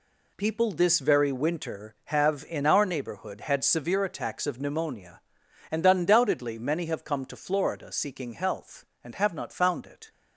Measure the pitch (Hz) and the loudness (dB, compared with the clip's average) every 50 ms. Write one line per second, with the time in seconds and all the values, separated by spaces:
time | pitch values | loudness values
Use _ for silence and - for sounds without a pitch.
0 | _ _ _ _ _ _ _ - 196 220 214 - 233 220 170 139 175 175 165 - | _ _ _ _ _ _ _ -2 -2 -2 0 0 0 0 2 2 2 4 4 2
1 | 135 143 143 147 147 143 135 123 139 165 175 - - 123 107 98 104 110 _ _ | 4 4 4 6 4 2 2 0 0 0 0 -2 -6 -8 -8 -8 -12 -14 _ _
2 | _ - 156 147 147 151 151 135 143 - 165 147 139 151 170 202 208 190 180 151 | _ -2 0 4 4 4 2 0 -8 -6 -4 0 2 4 4 4 4 2 0 -4
3 | 113 113 104 98 - 107 101 107 - - 143 135 - - - 170 135 160 185 196 | -4 -6 -8 -8 -10 -10 -10 -10 -2 0 0 0 2 0 0 0 0 0 0 0
4 | 196 180 - - 135 113 107 - - 147 123 120 139 143 147 156 165 160 127 104 | 0 -2 -4 -4 -6 -6 -4 -4 -4 -4 -4 -2 -4 -2 -2 -2 -2 -2 -4 -8
5 | 90 87 85 - _ _ _ _ _ _ _ - - - 160 165 156 185 190 185 | -10 -16 -20 -20 _ _ _ _ _ _ _ -20 -8 -6 -4 4 6 6 6 6
6 | 175 190 208 233 247 220 175 127 127 117 113 113 117 135 151 170 175 156 160 147 | 4 6 6 6 6 2 0 -2 -2 -6 -6 -4 -2 -2 0 0 0 -2 -4 -4
7 | _ - 143 135 131 - 127 - - - 185 202 185 135 104 95 - 95 - - | _ -4 -2 -2 -2 -8 -10 -14 -6 -2 0 0 0 0 -2 -4 -10 -10 -8 -6
8 | - 143 131 - 127 120 113 123 180 190 143 92 - - - - - _ _ _ | -6 -6 -6 -8 -8 -8 -6 -2 -2 -2 -2 -4 -8 -18 -20 -20 -20 _ _ _
9 | - 123 113 - 196 208 175 151 123 113 - - 180 185 175 143 104 98 92 _ | -16 -14 -2 0 0 0 0 -4 -8 -10 0 2 2 2 2 0 -6 -10 -18 _
10 | - - _ _ _ _ _ | -20 -20 _ _ _ _ _